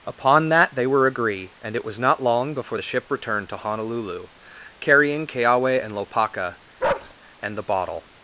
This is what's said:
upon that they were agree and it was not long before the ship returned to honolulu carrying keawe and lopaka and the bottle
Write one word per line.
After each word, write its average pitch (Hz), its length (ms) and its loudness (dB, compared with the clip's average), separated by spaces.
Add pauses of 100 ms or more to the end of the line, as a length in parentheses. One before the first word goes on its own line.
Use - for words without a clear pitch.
upon 147 460 2
that 165 260 4
they 127 120 0
were 135 180 4
agree 110 560 -2
and 110 140 -8
it 117 100 -4
was 110 140 -10
not 131 220 2
long 123 320 0
before 120 240 -6
the 110 80 -6
ship - 280 -6
returned 107 380 -4
to 101 80 -8
honolulu 110 720 -6 (520)
carrying 147 460 4
keawe 127 560 2
and 107 100 -10
lopaka 101 640 -4 (800)
and 104 180 -8
the 104 80 -6
bottle 87 420 -2 (180)